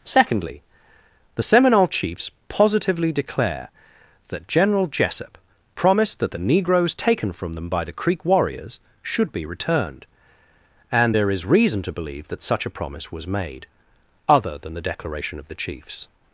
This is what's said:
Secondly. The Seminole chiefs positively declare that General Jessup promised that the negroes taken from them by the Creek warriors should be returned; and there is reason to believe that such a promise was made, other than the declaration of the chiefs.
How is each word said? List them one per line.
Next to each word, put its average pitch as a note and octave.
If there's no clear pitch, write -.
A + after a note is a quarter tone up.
Secondly. F#2
The -
Seminole A3+
chiefs -
positively F#3+
declare G#2
that E2
General G3
Jessup -
promised G3+
that G2+
the F2
negroes F3
taken A3+
from E2+
them E2
by E2+
the E2
Creek -
warriors B2
should -
be D#2+
returned; F2
and A#2
there G#2
is F2+
reason D3+
to F2
believe D2+
that -
such -
a -
promise C#2+
was D#2+
made, F2
other G2
than E2
the E2
declaration D2+
of D2
the -
chiefs. -